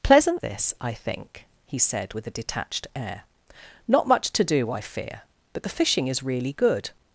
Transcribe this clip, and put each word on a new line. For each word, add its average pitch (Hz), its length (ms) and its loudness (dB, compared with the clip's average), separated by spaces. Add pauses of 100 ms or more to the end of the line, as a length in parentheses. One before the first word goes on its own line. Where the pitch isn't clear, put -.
"Pleasant 311 400 6
this, - 440 -6
I 120 120 -4
think," - 540 -10 (180)
he 135 140 -6
said 98 340 -2
with 110 140 -6
a 110 40 -8
detached - 640 -6
air. 107 300 -8 (640)
"Not 254 200 4
much - 260 4
to 214 100 2
do, 135 280 2
I 104 100 -6
fear; - 420 -10 (300)
but - 100 -6
the 190 60 -8
fishing - 380 0
is 131 160 -2
really 131 300 -2
good." 160 380 0 (240)